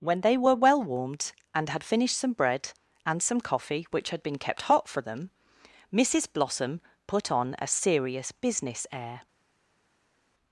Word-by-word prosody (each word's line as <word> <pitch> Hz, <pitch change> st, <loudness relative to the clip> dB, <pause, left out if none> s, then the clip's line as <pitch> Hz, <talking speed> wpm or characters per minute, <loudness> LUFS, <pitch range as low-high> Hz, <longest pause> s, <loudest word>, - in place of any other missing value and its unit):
When 175 Hz, +2 st, 0 dB
they 220 Hz, +4 st, +5 dB
were 260 Hz, 0 st, +5 dB
well 265 Hz, +3 st, +7 dB
warmed, 130 Hz, -, -4 dB, 0.2 s
and 155 Hz, -1 st, -1 dB
had 160 Hz, -, -4 dB
finished 240 Hz, +3 st, +2 dB
some 260 Hz, -2 st, 0 dB
bread, 130 Hz, -, 0 dB, 0.3 s
and 160 Hz, +1 st, -1 dB
some 240 Hz, +6 st, +2 dB
coffee 150 Hz, -, -3 dB
which -, -, -2 dB
had 165 Hz, -1 st, -7 dB
been 145 Hz, -3 st, -5 dB
kept -, -, -4 dB
hot -, -, +4 dB
for -, -, -4 dB
them, 130 Hz, +12 st, -9 dB, 0.6 s
Missus 260 Hz, -, +3 dB
Blossom 140 Hz, +2 st, -2 dB, 0.2 s
put 205 Hz, +1 st, -2 dB
on 125 Hz, +2 st, 0 dB
a -, -, -5 dB
serious 130 Hz, -8 st, +1 dB
business 140 Hz, -, -3 dB
air. 120 Hz, -2 st, -10 dB
160 Hz, 160 wpm, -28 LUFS, -, 0.6 s, well